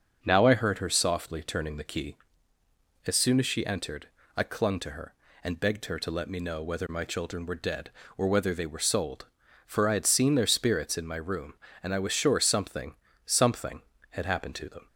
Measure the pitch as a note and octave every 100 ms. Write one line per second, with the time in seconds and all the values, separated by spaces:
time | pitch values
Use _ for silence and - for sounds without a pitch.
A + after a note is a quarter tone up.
0 | _ _ - F#2+ B2 B2+ A2 F#2+ F2+ -
1 | F2+ E2+ - D#2+ - E2+ D#2 D2 - E2
2 | C#2+ - _ _ _ _ _ _ _ _
3 | - - B2 C3 C3 - - F#2+ - D2
4 | - _ _ - - - G#2+ F#2+ - D#2
5 | D#2 _ _ - F2+ E2+ G2 - - E2
6 | - E2+ D#2+ F2+ E2+ D#2+ D#2+ E2+ F2+ E2+
7 | E2 - E2+ F2+ E2+ E2 - D#2+ - -
8 | - - G2 G2+ F#2+ F2 D#2+ D#2 - G#2+
9 | D2+ - - _ _ - _ - G#2+ G#2
10 | - - C3 C#3+ G#2 - A#2+ F2+ - -
11 | D#2+ E2 D#2+ F#2 D2 - - - F2+ G2
12 | F#2+ - D3+ C3+ - G#2+ F#2 - C#2 -
13 | _ _ - - B2 - - - _ _
14 | _ - F2+ F2+ - C2 D2+ - -